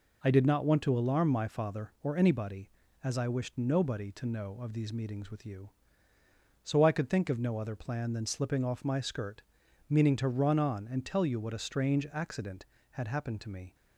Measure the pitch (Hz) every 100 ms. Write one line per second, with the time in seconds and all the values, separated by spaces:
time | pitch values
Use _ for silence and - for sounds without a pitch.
0 | _ _ 135 135 131 147 139 156 147 123
1 | 120 143 165 123 110 - 107 104 107 _
2 | 143 156 185 120 101 98 98 _ _ _
3 | 135 123 120 123 120 - 123 165 156 107
4 | 101 - 123 113 98 107 120 110 107 113
5 | 107 104 98 107 110 95 101 _ _ _
6 | _ _ _ _ _ _ - 147 156 151
7 | 131 185 175 120 120 110 110 110 - 117
8 | 117 117 110 - 139 139 127 123 143 135
9 | - - 101 107 _ _ _ _ _ 147
10 | 151 135 131 123 143 156 147 104 107 131
11 | 131 196 170 117 110 110 - 143 135 143
12 | 143 151 165 - 101 95 - _ _ -
13 | 113 143 139 107 110 95 92 _ _